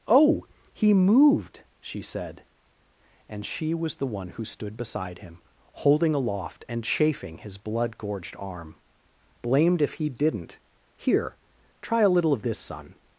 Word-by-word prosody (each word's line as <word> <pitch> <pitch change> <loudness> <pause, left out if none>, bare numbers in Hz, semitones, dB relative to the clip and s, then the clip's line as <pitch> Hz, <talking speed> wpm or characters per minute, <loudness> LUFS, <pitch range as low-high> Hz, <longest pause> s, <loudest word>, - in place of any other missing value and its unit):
"Oh! 300 +7 +6 0.3
he 210 -1 +4
moved!" 235 +11 +5 0.2
she - - -8
said. - - -2 0.9
And 105 -1 -8
she 160 +6 -3
was 165 -2 -2
the 135 - -3
one 100 -6 -6
who 115 - -8
stood 105 -1 -5
beside 95 -6 -4
him, 85 -4 -16 0.3
holding 155 +2 +3
aloft 100 - -4
and 115 -1 -5
chafing 155 - 0
his 100 -2 -10
blood 115 +3 -3
gorged 100 -5 -7
arm. 90 -5 -10 0.7
"Blamed 155 +8 +3
if 145 - +1
he 155 -2 -2
didn't! 130 - -2 0.4
Here - - 0 0.5
try 230 0 0
a 205 - +7
little 175 -4 +3
of 125 - -2
this, - - +2
son." - - -2
120 Hz, 150 wpm, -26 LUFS, 105-165 Hz, 0.9 s, a